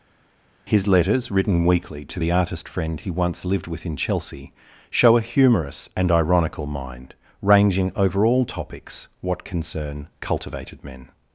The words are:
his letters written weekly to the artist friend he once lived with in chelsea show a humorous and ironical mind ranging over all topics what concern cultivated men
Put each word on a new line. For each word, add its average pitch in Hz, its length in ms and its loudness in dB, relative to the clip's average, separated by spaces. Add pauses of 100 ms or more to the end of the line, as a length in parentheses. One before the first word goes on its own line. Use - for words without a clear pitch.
(680)
his 101 180 2
letters 98 460 2
written 95 320 2
weekly 85 400 0
to - 160 -8
the 85 140 0
artist - 360 -2
friend 80 320 -4
he 95 120 -6
once 87 320 -2
lived 92 240 -2
with 82 180 -6
in 80 100 -2
chelsea 71 560 -4 (380)
show 117 260 4
a 113 60 2
humorous 110 760 2
and 90 140 2
ironical 82 560 2
mind 65 480 -8 (260)
ranging 98 540 4
over 98 320 2
all 127 180 2
topics - 640 -8 (140)
what 90 240 -4
concern 76 640 -6 (120)
cultivated - 640 -6
men 65 260 -14 (240)